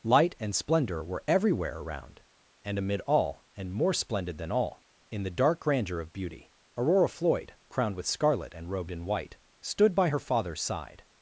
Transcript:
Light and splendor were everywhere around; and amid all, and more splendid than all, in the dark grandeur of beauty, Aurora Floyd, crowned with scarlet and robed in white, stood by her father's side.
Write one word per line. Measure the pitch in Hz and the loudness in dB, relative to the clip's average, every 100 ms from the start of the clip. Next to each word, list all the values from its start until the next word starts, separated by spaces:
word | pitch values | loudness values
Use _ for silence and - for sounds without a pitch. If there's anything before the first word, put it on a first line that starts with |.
Light | 113 127 170 - | 6 6 6 0
and | 104 | -4
splendor | 98 - 160 110 82 | -4 0 0 2 -2
were | 82 90 - | -4 -4 2
everywhere | 185 208 117 78 76 | 2 4 2 -2 -4
around; | 78 71 64 - _ _ _ _ | -6 -8 -10 -20 _ _ _ _
and | 101 101 | -6 -2
amid | 98 101 | 0 -2
all, | - 147 80 - _ | 2 2 2 -4 _
and | - 92 | -10 -6
more | 98 180 | 0 0
splendid | - - 104 87 80 | 0 -2 -2 -4 -6
than | 82 | -2
all, | 117 90 - _ _ _ | -2 -2 -6 _ _ _
in | 107 | -6
the | 95 | -4
dark | 87 135 170 | 2 2 2
grandeur | 151 139 92 85 | 0 0 0 -4
of | 78 | -6
beauty, | 98 90 57 - _ _ | -6 -6 -8 -18 _ _
Aurora | - 127 196 160 | -2 2 4 4
Floyd, | - 170 107 - - _ | 2 0 0 -2 -18 _
crowned | - 113 | -2 0
with | 92 - | -2 -4
scarlet | - 151 113 69 | 0 2 2 -2
and | 85 85 | -8 -4
robed | 95 87 | -4 -4
in | 85 | -6
white, | 87 101 69 - _ _ | -2 -2 -4 -16 _ _
stood | - - 208 | -10 2 2
by | 185 175 | 4 2
her | 139 | 0
father's | - 123 90 78 | 0 0 0 -6
side. | - 90 67 - - _ | -4 -4 -6 -16 -20 _